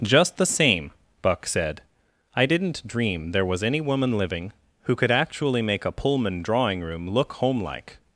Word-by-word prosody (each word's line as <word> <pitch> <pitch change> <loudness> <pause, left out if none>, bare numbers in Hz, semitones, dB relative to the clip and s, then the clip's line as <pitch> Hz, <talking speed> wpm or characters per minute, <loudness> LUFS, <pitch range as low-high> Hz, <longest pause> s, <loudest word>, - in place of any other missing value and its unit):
"Just 145 - +5
the 185 - +3
same," 110 - +4 0.3
Buck - - 0
said, - - -2 0.5
"I 125 +1 +4
didn't 165 -6 -1
dream 95 -8 -3
there 95 -1 +2
was 90 +1 -2
any 120 +8 +1
woman 135 -6 0
living 95 -1 -4 0.3
who 125 - +1
could 125 0 +2
actually 140 -2 +1
make 105 -3 -1
a - - -1
Pullman 120 -9 -1
drawing 110 -2 0
room 80 +1 -8
look 130 +9 0
homelike." 125 -6 -3
120 Hz, 170 wpm, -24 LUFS, 95-135 Hz, 0.5 s, Just